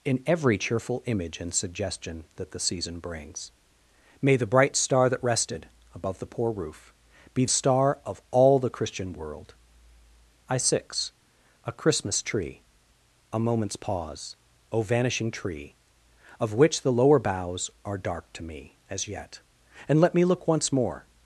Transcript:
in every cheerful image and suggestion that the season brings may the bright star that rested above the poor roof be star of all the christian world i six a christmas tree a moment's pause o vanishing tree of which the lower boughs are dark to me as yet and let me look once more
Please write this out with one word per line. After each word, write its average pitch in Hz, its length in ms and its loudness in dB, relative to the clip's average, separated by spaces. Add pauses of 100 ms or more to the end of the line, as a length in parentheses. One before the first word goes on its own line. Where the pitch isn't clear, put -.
in 131 220 0
every 147 320 4
cheerful - 480 -4
image 92 340 -4
and 85 140 -8
suggestion 87 680 -6 (140)
that 95 140 -10
the 87 80 -12
season 87 400 -4
brings 82 520 -12 (680)
may 139 160 6
the 120 120 -2
bright 131 280 4
star 127 340 4
that 123 140 -2
rested 117 440 -2 (260)
above 95 240 -6
the - 80 -8
poor 117 260 -2
roof 87 400 -10 (440)
be 127 120 4
star 135 580 2
of 98 240 -10
all 135 280 8
the 123 120 0
christian 98 420 -6
world 76 420 -12 (920)
i 131 80 0
six - 560 -2 (540)
a - 80 -8
christmas - 480 0
tree 85 400 -6 (720)
a 110 60 -2
moment's 113 360 0
pause 82 640 -8 (340)
o 113 100 0
vanishing 117 480 0
tree 73 460 -10 (640)
of 110 140 -2
which 147 300 4
the 135 80 2
lower 135 280 6
boughs 92 500 -4 (140)
are 101 140 -6
dark 90 340 -8
to - 120 -14
me 76 340 -14 (120)
as 98 200 -8
yet - 320 -12 (480)
and 151 100 6
let 170 140 4
me 175 100 4
look 180 240 0
once 160 240 0
more 107 340 -2 (200)